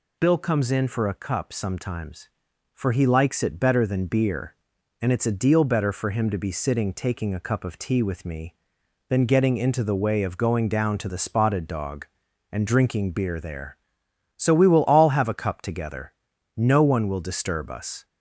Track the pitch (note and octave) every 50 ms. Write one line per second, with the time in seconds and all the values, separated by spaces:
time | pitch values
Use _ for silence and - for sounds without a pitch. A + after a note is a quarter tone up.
0 | _ _ _ _ E3 F3 F3 E3+ - - D#3+ D3 C3+ A#2+ C3+ C3+ C3 B2+ - B2
1 | A2 G2+ F#2+ _ - - C3 G2 E2+ _ - - - F#2+ F#2 F2+ - G2 F2+ E2+
2 | D#2+ D2 D2 - - _ _ _ _ _ _ _ _ _ _ _ - C3 A2+ B2+
3 | C#3 B2 B2 C3 C#3 C3+ - - - F2+ D2 F2 B2+ B2+ B2 B2 A#2 F#2+ G2+ F#2
4 | F#2 E2+ A2+ A2 A2 G#2 E2+ C#2 - - _ _ _ _ _ _ _ _ _ _
5 | A#2 B2 B2+ A#2 - A#2 G2+ F#2+ B2+ C3+ D#3 E3 D#3 B2 A#2+ A2 G2+ G#2 G2+ -
6 | - G#2 F#2+ A#2+ A2 A2 G#2 F#2 G#2 G2 F2 - - C#3 B2 A#2 G#2+ G2 F#2 -
7 | - B2+ A#2+ - A2 G#2 F#2+ F2+ - - A2+ - - F2+ - _ - - C3 B2+
8 | A#2 G2 F2+ - - F2 E2 D#2+ D#2+ D#2+ _ _ _ _ _ _ _ _ _ _
9 | _ _ C3 B2+ B2+ A2+ C3 C3+ C3 C3 B2+ G2+ A#2 C3 A#2+ B2+ A2 G#2 G2+ F#2+
10 | G2+ G#2+ G#2+ G#2+ G2 F#2 F2 - A#2 A#2 A#2+ A#2+ A2+ G#2+ G#2+ G#2+ G#2+ G#2+ G#2 G2
11 | - G2 F2+ F2 - - _ A#2 G#2+ A2 G2+ F2+ D#2+ - E2+ D#2 D2 C#2+ D2 D2
12 | - _ _ _ _ _ _ _ _ _ - G#2 G#2+ G2+ A#2 C3 C3 A#2+ - G#2+
13 | G2+ F#2+ E2 G2+ F#2+ F2+ E2+ E2 D#2+ E2 D2 C2+ C2+ C2 - _ _ _ _ _
14 | _ _ _ _ _ _ _ - - - D#3+ D#3+ F#3+ F#3+ E3 D#3+ - - C#3+ D#3
15 | D#3+ D3+ C3+ D3 B2 A2 G#2 - - A2 - _ - G#2 E2 F2 D#2+ D2 C#2 C2
16 | C2+ - _ _ _ _ _ _ _ _ _ A2 A2+ B2 C3+ D3 D#3 C#3+ C3+ A#2
17 | A2 G2 F#2+ F#2+ E2 F#2 - - - - E2+ D#2+ C#2+ B1 B1 A1+ - - - -
18 | _ _ _ _